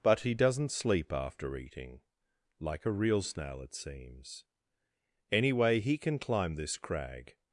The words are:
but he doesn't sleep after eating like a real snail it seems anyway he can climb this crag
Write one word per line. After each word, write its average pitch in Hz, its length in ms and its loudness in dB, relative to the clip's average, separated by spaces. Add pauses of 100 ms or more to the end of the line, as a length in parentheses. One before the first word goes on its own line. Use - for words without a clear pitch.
but 110 180 6
he 120 120 0
doesn't 131 380 4
sleep 98 420 2
after 67 440 -4
eating 64 440 -12 (580)
like 78 260 -4
a 113 60 2
real 104 300 4
snail 69 400 -6
it 65 140 -14
seems 65 720 -14 (840)
anyway 117 480 4
he 127 200 0
can 151 220 -4
climb 95 360 0
this 76 220 -4
crag 64 600 -8 (160)